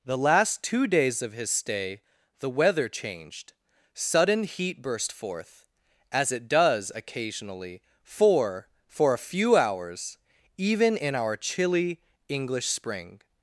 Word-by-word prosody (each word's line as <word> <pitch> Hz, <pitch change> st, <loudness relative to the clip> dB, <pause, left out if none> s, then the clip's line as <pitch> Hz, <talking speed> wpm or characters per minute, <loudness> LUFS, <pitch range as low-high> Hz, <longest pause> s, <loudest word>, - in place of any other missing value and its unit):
The 130 Hz, 0 st, -3 dB
last 150 Hz, +10 st, +4 dB
two 255 Hz, +4 st, +1 dB
days 130 Hz, -9 st, +3 dB
of 120 Hz, -4 st, -7 dB
his 115 Hz, -2 st, -4 dB
stay 95 Hz, 0 st, -2 dB, 0.4 s
the 135 Hz, -, -4 dB
weather 155 Hz, +10 st, +2 dB
changed. 85 Hz, -9 st, -10 dB, 0.4 s
Sudden 205 Hz, +6 st, +3 dB
heat 180 Hz, -5 st, -5 dB
burst 120 Hz, -5 st, -3 dB
forth, -, -, -12 dB, 0.4 s
as 140 Hz, -, +2 dB
it 120 Hz, -2 st, -6 dB
does 100 Hz, -3 st, +4 dB
occasionally 105 Hz, -6 st, -9 dB, 0.2 s
for 180 Hz, -, +2 dB, 0.2 s
for 145 Hz, -4 st, +2 dB
a 120 Hz, -, -6 dB
few 220 Hz, +6 st, +4 dB
hours 90 Hz, -2 st, -1 dB, 0.4 s
even 220 Hz, +3 st, +3 dB
in 145 Hz, -9 st, -2 dB
our 110 Hz, -2 st, -2 dB
chilly 175 Hz, -2 st, -1 dB, 0.3 s
English 130 Hz, -3 st, -3 dB
spring. 95 Hz, -6 st, -5 dB
130 Hz, 130 wpm, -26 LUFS, -, 0.4 s, last